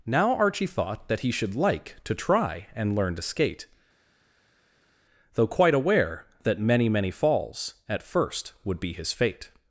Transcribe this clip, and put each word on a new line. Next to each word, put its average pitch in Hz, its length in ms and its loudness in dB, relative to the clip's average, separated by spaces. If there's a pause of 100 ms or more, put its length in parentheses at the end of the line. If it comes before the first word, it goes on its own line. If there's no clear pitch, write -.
Now 175 280 2
Archie 101 340 0
thought 95 420 -6
that 110 120 0
he 127 100 0
should 104 240 -4
like 127 500 -2
To - 100 -4
try 131 600 0
and 104 220 -2
learn 92 200 0
to 85 60 -8
skate, - 440 -2 (1700)
Though 117 140 2
quite 170 280 4
aware 135 520 2 (160)
that 107 180 0
many 117 300 4
many 101 200 2
falls - 680 0 (120)
At 104 140 -4
first - 500 -2 (120)
would 92 140 -2
be 87 140 -6
his - 220 -6
fate. - 360 -2 (200)